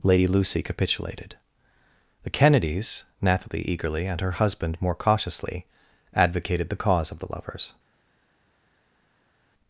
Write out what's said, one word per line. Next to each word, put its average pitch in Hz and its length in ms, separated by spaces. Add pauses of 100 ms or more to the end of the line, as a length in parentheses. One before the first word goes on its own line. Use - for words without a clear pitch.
Lady 92 240
Lucy 92 340
capitulated. - 720 (880)
The - 60
Kennedys, 107 720 (180)
Nathalie 90 420
eagerly 82 440
and 90 140
her 92 100
husband 87 480
more 90 160
cautiously, - 720 (500)
advocated 87 540
the - 60
cause 87 360
of 78 80
the - 120
lovers. - 420 (2000)